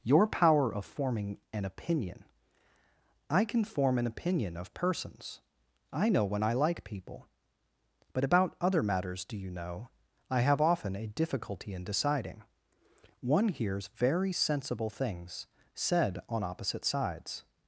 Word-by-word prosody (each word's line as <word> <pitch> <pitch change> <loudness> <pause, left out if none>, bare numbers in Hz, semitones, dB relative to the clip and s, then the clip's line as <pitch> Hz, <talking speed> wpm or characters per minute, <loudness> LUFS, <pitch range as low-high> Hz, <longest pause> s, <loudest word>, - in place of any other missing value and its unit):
"Your 155 - +7
power 155 - +5
of 100 -1 -4
forming 110 -8 -3
an 105 -2 -3
opinion. 95 - -3 1.0
I 185 +9 +5
can 225 +1 +1
form 140 - +2
an 120 0 +1
opinion 115 - -2
of 90 +1 -9
persons. 180 -2 -3 0.5
I 190 +11 +2
know 175 - +4
when 105 +1 -1
I 110 +2 +2
like 150 +7 +1
people. 100 -4 -11 0.9
But 130 +1 0
about 180 +5 +4
other 180 -2 +3
matters, 90 -2 -1
do 110 - -8
you 95 -2 -7
know, 90 +6 -8 0.4
I 125 -1 +3
have 145 +3 +4
often 155 - +3
a 110 +3 -5
difficulty 110 - -3
in 90 0 -7
deciding. 115 +3 -1 0.8
One 155 - +3
hears 100 - -3
very 175 - +1
sensible 135 -9 0
things 90 -8 -5 0.3
said 170 - +2
on 115 -2 -1
opposite 90 -2 -3
sides." - - -2
125 Hz, 145 wpm, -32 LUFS, 100-160 Hz, 1.0 s, Your